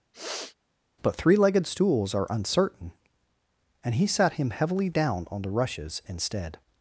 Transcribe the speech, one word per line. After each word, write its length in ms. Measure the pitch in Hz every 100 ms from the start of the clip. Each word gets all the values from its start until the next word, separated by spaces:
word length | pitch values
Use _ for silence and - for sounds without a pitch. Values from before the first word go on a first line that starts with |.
| _ - - - - _ _ _ _ _
But 140 | 107 -
three 200 | 160 208
legged 300 | 202 196 165
stools 480 | - 196 127 98
are 140 | 101 95
uncertain, 640 | 110 95 - 190 - 85 - _ _ _ _ _ _ _ _
and 120 | 120 113
he 120 | 202
sat 260 | - 175
him 200 | - 131
heavily 380 | - 160 185 196
down 380 | 160 151 92 85
on 120 | 101
the 80 | 98
rushes 500 | 107 127 - 78 - -
instead. 520 | 87 - 107 82 - _ _